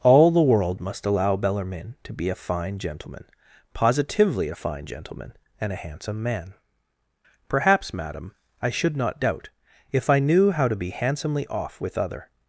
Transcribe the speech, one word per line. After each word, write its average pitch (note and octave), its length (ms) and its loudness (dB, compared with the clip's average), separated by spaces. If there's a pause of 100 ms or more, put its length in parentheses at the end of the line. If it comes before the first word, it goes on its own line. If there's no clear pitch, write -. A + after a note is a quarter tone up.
All C#3+ 280 8
the E3+ 100 4
world G#2 400 2
must F#2 240 -8
allow G2+ 300 2
Bellarmine G2 680 -4
to - 100 -14
be E2+ 160 -2
a F2+ 60 -2
fine F2+ 440 -6
gentleman, D2+ 460 -10 (480)
positively B2+ 760 2
a E2 60 -8
fine D2 300 -8
gentleman, - 480 -12 (260)
and G#2 120 -4
a F#2 40 -4
handsome G#2 500 -8
man." G2 300 -6 (960)
"Perhaps, F#3+ 440 2
madam, D#2 400 -8 (280)
I A#2+ 80 0
should D3+ 260 -2
not B2+ 240 -2
doubt, F#2+ 300 -2 (420)
if C3 180 0
I C#3 100 6
knew F3+ 320 4
how D3+ 180 0
to A2 60 0
be F2+ 160 -6
handsomely C#3+ 560 -4
off - 340 -6
with - 160 -6
other." - 320 -6 (180)